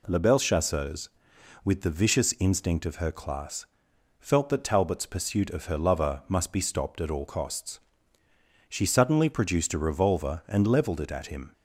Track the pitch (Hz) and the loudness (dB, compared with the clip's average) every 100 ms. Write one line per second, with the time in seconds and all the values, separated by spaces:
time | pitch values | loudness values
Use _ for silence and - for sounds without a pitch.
0 | - 87 101 131 - 87 - 76 71 80 | 0 2 4 4 4 2 2 -2 -4 -8
1 | - _ _ _ - - 98 92 92 80 | -12 _ _ _ -20 -6 -2 0 0 2
2 | 107 - 120 - 95 92 90 82 85 - | 2 2 0 2 2 2 0 -2 -2 -4
3 | 82 - 76 69 71 - - _ _ _ | -6 -6 -8 -8 -8 -12 -14 _ _ _
4 | _ _ - 143 143 139 - 101 87 90 | _ _ 0 2 2 -4 2 2 2 -2
5 | - 92 - 104 95 - - 78 85 85 | -4 -6 -2 -2 -2 -4 -4 0 2 2
6 | 76 69 - 95 - 101 - - 67 - | 0 -2 -2 -2 -2 -4 -2 -4 -4 -6
7 | 78 73 71 - 69 - - - _ _ | -4 -4 -4 -6 -6 -8 -10 -18 _ _
8 | _ _ _ _ _ _ _ - 101 - | _ _ _ _ _ _ _ -4 2 4
9 | 127 156 156 - 101 87 - 78 78 73 | 4 4 2 0 0 0 0 -2 -2 2
10 | 95 90 71 78 - 101 104 131 151 80 | 2 2 -2 -6 -2 2 4 2 0 -4
11 | 71 71 - 69 65 _ | -6 -8 -8 -12 -12 _